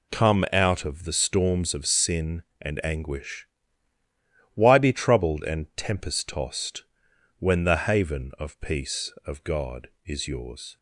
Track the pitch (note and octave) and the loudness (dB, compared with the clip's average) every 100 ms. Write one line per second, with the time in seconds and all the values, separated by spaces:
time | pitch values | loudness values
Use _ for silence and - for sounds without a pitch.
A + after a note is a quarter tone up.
0 | _ - A2+ G2+ F2+ F#2+ F#2 F#2 - D2+ | _ 2 4 4 2 4 2 2 -4 -8
1 | E2+ - - G2 F#2 F2+ E2+ C#2+ C#2+ - | -6 -2 0 2 2 2 -2 -4 -2 0
2 | - E2+ D#2+ E2 - _ D2 D2 D#2+ D#2+ | 0 -2 -2 -6 -10 _ -8 -4 -4 -4
3 | D2+ C#2+ - - - _ _ _ _ _ | -4 -8 -8 -14 -16 _ _ _ _ _
4 | _ _ _ _ _ - A2+ C#3 C3+ A#2+ | _ _ _ _ _ 4 8 8 6 2
5 | - A2+ F2 D2+ - D#2+ D#2 - - F#2+ | 4 4 4 -2 -4 -4 -4 -8 -6 -4
6 | D#2+ - - - C2 - - - _ _ | -4 -6 -6 -6 -6 -6 -10 -12 _ _
7 | _ _ _ _ F#2 F2+ E2+ E2 - G#2 | _ _ _ _ 0 2 2 2 2 0
8 | E2+ C#2 C2 - D2+ - - D2+ C2+ - | 0 -4 -8 -10 -12 -10 -4 -4 -4 -8
9 | - - - C#2+ - D2+ C2 B1 - _ | -10 -12 -12 -10 -4 -4 -4 -10 -16 _
10 | - D2 - C2 A#1+ A#1 - - | -10 -8 -6 -8 -8 -14 -16 -18